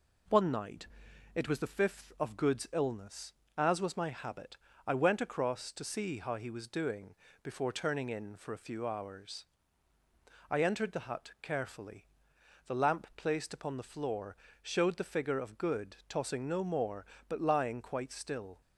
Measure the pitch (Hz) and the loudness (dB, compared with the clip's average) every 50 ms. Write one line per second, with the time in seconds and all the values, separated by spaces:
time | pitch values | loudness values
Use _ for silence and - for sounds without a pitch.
0 | _ _ _ _ _ - 220 208 196 165 131 110 101 - - - - - - - | _ _ _ _ _ 6 6 8 8 6 2 2 -2 -4 -10 -14 -14 -16 -18 -20
1 | - - - - - - - - 120 - 151 - 147 - - - 196 196 - - | -20 -20 -20 -20 -20 -4 -2 -2 2 2 0 0 0 -4 2 2 2 2 2 -6
2 | - - - - 151 113 110 - 151 143 135 120 - - - 165 143 131 120 101 | -18 -20 -2 -2 -2 -2 0 4 4 4 6 4 0 -2 0 2 2 2 0 -4
3 | 98 104 - - - - _ _ _ _ _ - 151 165 180 170 196 175 - 185 | -10 -12 -12 -12 -12 -14 _ _ _ _ _ 4 4 4 4 4 2 -2 0 0
4 | 170 160 127 - - 120 104 - - - - _ _ - - - - - 139 131 | -2 -2 -4 -6 -6 -6 -6 -8 -12 -14 -16 _ _ -20 -20 -8 -2 0 2 6
5 | 147 180 208 202 247 - - - 131 123 123 120 - - - - 147 - - 214 | 6 6 6 4 -2 -4 0 2 2 2 2 -2 -6 -12 -10 -10 -8 -6 -4 -4
6 | 208 190 147 107 90 127 117 107 113 120 113 117 113 113 - 160 160 139 107 101 | -2 -2 -4 -4 -2 -4 -4 -4 -4 -6 -8 -8 -10 -4 -4 0 0 0 -2 -2
7 | 98 95 92 _ - - - _ _ 135 - - 135 127 120 - - 156 147 143 | -8 -16 -18 _ -20 -20 -20 _ _ -12 -4 -2 -2 0 0 0 0 0 0 0
8 | 127 123 117 104 107 101 104 101 - - 110 - - - 117 110 120 117 110 104 | -2 -2 -4 -4 -4 -8 -10 -12 -8 -8 -8 -8 -6 -8 -6 -2 -2 -2 -2 -4
9 | 98 98 98 95 101 - - - - _ _ _ _ _ _ _ _ _ _ _ | -6 -8 -10 -12 -12 -12 -12 -12 -12 _ _ _ _ _ _ _ _ _ _ _
10 | _ _ _ _ _ - - - - - 147 147 160 180 214 208 220 196 - 165 | _ _ _ _ _ -20 -20 -20 -4 -2 2 4 4 2 2 0 -2 -2 -2 -6
11 | - 131 120 - _ - - _ - - 156 139 127 - - - 101 101 104 101 | -4 -4 -8 -8 _ -14 -18 _ -6 -4 -2 -2 -4 -4 -8 -12 -12 -12 -12 -16
12 | _ _ _ _ _ _ _ _ _ - - - _ - 127 127 135 143 160 165 | _ _ _ _ _ _ _ _ _ -20 -20 -20 _ -4 2 4 4 4 4 2
13 | - - - - - 160 156 156 - - - - - 147 139 127 120 - - 151 | -4 -14 -20 -2 0 0 2 2 -2 -6 -10 -6 -6 -6 -4 -4 -8 -8 -6 -4
14 | 147 135 113 104 98 101 90 _ - - - _ _ - - 180 170 180 175 - | -2 0 0 -2 -4 -8 -12 _ -20 -20 -20 _ _ -2 2 4 4 4 4 0
15 | 185 - - 165 135 147 139 135 127 110 110 - - 170 147 107 104 98 - - | -6 0 0 0 0 2 0 0 -2 -4 -4 0 0 2 2 0 -2 -6 -14 -20
16 | - _ - 156 135 - 143 127 127 143 165 185 190 180 170 147 117 104 101 101 | -16 _ -2 -2 0 0 -2 -2 0 0 0 0 0 0 2 2 2 0 -2 -8
17 | - - - - - _ 165 - 165 156 151 147 135 120 117 123 113 - - 127 | -10 -14 -20 -20 -6 _ -2 2 4 4 4 4 4 2 -2 -4 -6 -4 -4 -4
18 | 135 131 - - - - 143 123 101 95 92 - _ _ _ | -4 -4 -8 -12 -6 -6 -6 -6 -6 -10 -14 -18 _ _ _